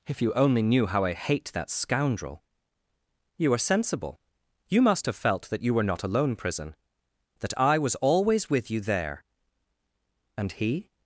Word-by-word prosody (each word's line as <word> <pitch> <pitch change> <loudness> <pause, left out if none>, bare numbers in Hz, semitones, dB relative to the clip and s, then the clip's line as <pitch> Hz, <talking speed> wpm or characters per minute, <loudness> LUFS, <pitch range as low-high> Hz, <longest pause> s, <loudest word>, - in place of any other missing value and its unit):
If 145 - -7
you 115 -2 +1
only 130 -2 +4
knew 115 +1 +3
how 100 +1 0
I 90 - -1
hate 145 - -2
that - - -5
scoundrel! 90 - -2 0.9
You 155 -5 +2
are - - +3
sensible; 190 - -1 0.5
you 220 +6 +4
must 210 -8 +4
have 125 - -2
felt 90 +1 -1
that 110 - -4
you 120 +1 +1
were 115 -1 +2
not 95 -4 -2
alone 125 +6 0
prison, 80 -5 -6 0.6
that - - -5
I 145 +4 +5
was 135 -6 0
always 195 +10 +2
with 135 -6 0
you 110 0 -3
there" 90 -9 -3 1.1
"And 100 -3 -4
he?" 125 - -4
120 Hz, 170 wpm, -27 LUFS, 100-145 Hz, 1.1 s, I